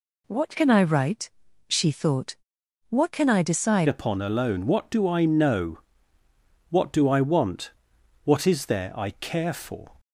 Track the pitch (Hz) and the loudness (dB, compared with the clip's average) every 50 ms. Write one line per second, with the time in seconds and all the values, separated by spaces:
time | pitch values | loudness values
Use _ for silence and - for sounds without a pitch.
0 | _ _ _ _ _ _ 202 254 311 _ - - 330 269 233 202 185 160 160 143 | _ _ _ _ _ _ -6 -6 -6 _ -2 0 4 6 6 6 4 4 2 0
1 | 131 143 220 _ - - _ - - - _ _ _ _ - - - 160 139 - | 0 0 -4 _ -10 -16 _ -20 -20 -20 _ _ _ _ -4 0 0 0 0 0
2 | - 160 139 131 - - - _ _ _ _ _ _ _ _ _ _ _ 226 247 | 0 0 0 0 -4 -8 -14 _ _ _ _ _ _ _ _ _ _ _ -2 -2
3 | 320 349 - - 311 269 226 190 165 165 165 - - 226 214 190 165 147 127 - | -2 -2 0 0 2 2 2 2 2 0 -2 -2 0 0 2 2 2 0 -2 -2
4 | - 120 101 95 98 101 107 117 127 120 98 90 92 120 190 226 - _ - 226 | -4 -4 -2 -2 -2 -2 -2 -2 0 0 -2 -2 0 0 -2 -2 -2 _ -2 -2
5 | 196 175 175 170 170 160 156 156 156 143 117 95 87 82 82 - _ _ _ _ | 0 0 2 2 2 2 2 2 2 2 2 0 -2 -4 -8 -12 _ _ _ _
6 | _ _ _ _ _ _ _ _ _ _ _ _ _ _ 160 185 - 143 - 156 | _ _ _ _ _ _ _ _ _ _ _ _ _ _ 0 0 0 0 0 2
7 | 143 135 135 135 135 139 170 170 131 95 85 - - - _ _ _ _ _ _ | 2 4 4 2 2 2 2 0 0 0 -4 -8 -12 -16 _ _ _ _ _ _
8 | _ _ _ _ _ 147 147 143 - 185 180 139 - - 113 98 90 98 92 113 | _ _ _ _ _ 2 2 2 4 0 0 0 -2 -4 -4 -4 -4 -8 -8 -6
9 | 104 101 - _ - - - 165 160 175 147 - - - - - 107 107 - - | -8 -8 -8 _ -12 -6 -6 -4 -4 -4 -6 -8 -10 -12 -12 -14 -14 -18 -20 -20
10 | _ _ | _ _